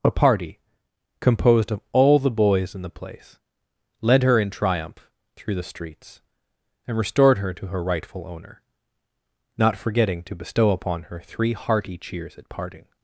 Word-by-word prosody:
A - - +4
party, - - +1 0.6
composed 115 -1 +3
of 105 - -4
all 140 +3 +6
the 135 -1 0
boys 100 -5 +1
in 95 - -10
the 90 - -9
place, - - -16 0.6
led 130 +4 +4
her 125 -2 +5
in 105 -2 -1
triumph 90 -5 -4 0.2
through 100 - -6
the 90 - -5
streets, 80 -2 -14 0.7
and 115 - -4
restored 130 +6 +4
her 95 -2 -4
to 95 - -11
her 95 -2 -5
rightful 90 -3 -5
owner, 85 -3 -15 1.0
not 110 -2 +3
forgetting 105 -4 -1
to - - -11
bestow 110 -3 +1
upon 90 -3 -4
her 85 0 -12
three 115 +6 -3
hearty 105 -5 -3
cheers - - -11
at - - -21
parting. - - -10
105 Hz, 160 wpm, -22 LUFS, 90-115 Hz, 1.0 s, all